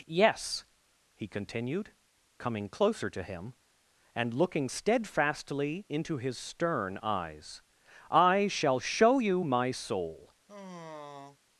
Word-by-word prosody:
"Yes," 190 +7 +3 0.5
he - - -10
continued, 120 - -6 0.5
coming 105 -4 -5
closer 215 - +1
to - - -7
him 100 +5 -11 0.6
and 120 0 -1
looking 160 -1 +1
steadfastly 155 - -1
into 155 +1 -4
his 130 -3 -5
stern 155 - -3
eyes, 80 -8 -5 0.5
"I 190 +3 +7
shall 130 -8 +2
show 225 - +5
you 190 -8 +2
my 125 -6 +1
soul. 85 -8 -6
145 Hz, 105 wpm, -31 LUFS, 115-185 Hz, 0.6 s, I